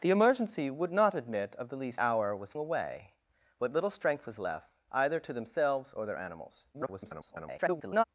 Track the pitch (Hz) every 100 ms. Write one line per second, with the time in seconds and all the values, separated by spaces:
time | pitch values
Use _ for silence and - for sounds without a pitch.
0 | 170 196 226 254 220 - 139 139 175 185
1 | 214 180 120 107 101 - 120 135 131 117
2 | 120 113 104 101 101 151 151 156 76 65
3 | - _ _ _ _ _ 120 147 202 -
4 | 160 143 - 110 90 78 - _ _ 127
5 | 139 160 - 120 117 165 143 135 131 -
6 | 107 78 90 82 65 - - 143 160 95
7 | - - - - 80 143 170 165 107 208
8 | 226